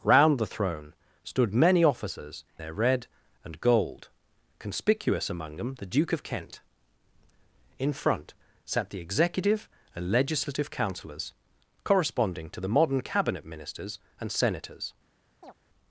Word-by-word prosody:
Round 150 -2 +8
the 110 -4 -1
throne 80 -7 -3 0.3
stood 120 -6 +1
many 170 +8 +6
officers 80 - 0
their 80 0 -8
red 125 +4 +2 0.4
and 80 0 -11
gold, 120 -3 +2 0.5
conspicuous - - 0
among 80 -3 -6
them 125 +9 -5
the 100 - -8
Duke 145 - +1
of 165 - -1
Kent. - - -7 1.2
In 140 +3 +1
front - - -1 0.3
sat - - -1
the 100 - -7
Executive 175 - +1 0.3
and 90 +1 -5
Legislative 140 +4 +1
Councillors, 80 - -4 0.5
corresponding 120 - +1
to - - -10
the 95 - -3
modern 135 +4 +4
cabinet - - -1
ministers 75 -2 -9 0.2
and - - -5
senators. - - -1
120 Hz, 125 wpm, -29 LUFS, -, 1.2 s, Round